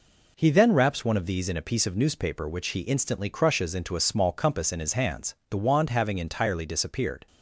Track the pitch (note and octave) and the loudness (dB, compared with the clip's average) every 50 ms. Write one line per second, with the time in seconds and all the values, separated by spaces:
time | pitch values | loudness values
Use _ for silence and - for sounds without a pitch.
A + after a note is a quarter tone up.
0 | _ _ _ _ _ _ _ - D#3+ D#3+ C#3 F3 A3+ A#3+ G3+ C3+ B2+ C#3+ - - | _ _ _ _ _ _ _ 2 2 6 6 8 6 6 6 6 4 4 2 0
1 | - A#2 G#2+ G2+ F2 F#2 F#2+ F#2 F2+ G2 F2 D#2+ - - - G#2+ - G#2 F2 G2+ | 0 2 2 2 0 0 -2 -2 0 -2 -2 -4 -2 -2 -2 0 0 0 0 0
2 | C3 D#3 - _ - E2 C#2 - D#2 D#2 D#2+ F2+ - - - F#2+ E2+ G2 C3+ C3+ | 0 0 0 _ -4 -4 -2 -4 -6 -4 -4 -4 -6 -4 -4 -4 -2 -2 -2 -2
3 | - - A#2+ F#2 G2 G2+ - - E3 D#3+ - - F#2 E2 F2+ F#2 E2 - F2+ E2 | -2 -4 -4 -4 -4 -6 -2 2 2 2 2 0 -2 -2 -4 -6 -4 -4 -4 -2
4 | - - - G#2+ F#2+ F2+ - - - D3+ - E2+ D#2+ - F2+ E2 D#2 D2 - A#2+ | -2 0 2 2 2 2 2 0 -2 -2 0 0 -4 -2 -4 -2 -4 -2 -2 -2
5 | C3 F#2+ C#2 A#1+ - - - _ _ _ - G2 G#2 B2 C#3 D3+ D#3+ D3+ A#2+ A#2+ | -2 -2 -4 -6 -10 -12 -12 _ _ _ -4 -2 0 2 2 2 2 2 0 0
6 | A2 G#2+ G2+ F2+ E2+ D#2+ - - A#2 A2+ F#2 E2 E2 D#2 E2 - - D2+ - - | 0 0 -2 -4 -4 -6 -2 -2 0 0 0 -2 -4 -4 -4 -4 -4 -4 -4 -4
7 | B2 - C2 C2+ - _ _ _ | -4 -4 -4 -8 -14 _ _ _